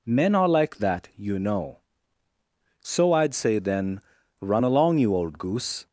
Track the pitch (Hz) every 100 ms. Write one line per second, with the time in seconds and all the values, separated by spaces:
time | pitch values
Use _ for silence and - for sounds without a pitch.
0 | - 123 185 202 185 160 151 - 101 87
1 | - - 101 98 101 101 73 - _ _
2 | _ _ _ _ _ _ _ _ - -
3 | 175 160 156 - 120 107 95 98 95 95
4 | _ _ _ _ 101 107 127 135 165 160
5 | 113 92 85 76 92 113 - - -